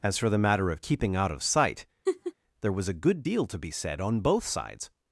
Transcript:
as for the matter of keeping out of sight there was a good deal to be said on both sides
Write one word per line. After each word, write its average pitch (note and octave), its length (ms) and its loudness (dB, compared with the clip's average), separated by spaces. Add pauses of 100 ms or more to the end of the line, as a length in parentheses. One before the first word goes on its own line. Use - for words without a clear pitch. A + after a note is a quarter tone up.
as G2+ 140 0
for A#2 120 2
the G#2 100 4
matter G2+ 320 4
of D#2 100 -6
keeping A#2 340 0
out F#2+ 160 2
of D2 140 -6
sight B2+ 420 0 (760)
there G2+ 120 0
was F#2 160 -2
a F#2 60 -2
good D#3 280 0
deal E3+ 260 -2
to - 120 -8
be D#2 140 -8
said D2+ 280 -6
on G#2+ 200 0
both F3+ 240 2
sides - 460 -8 (220)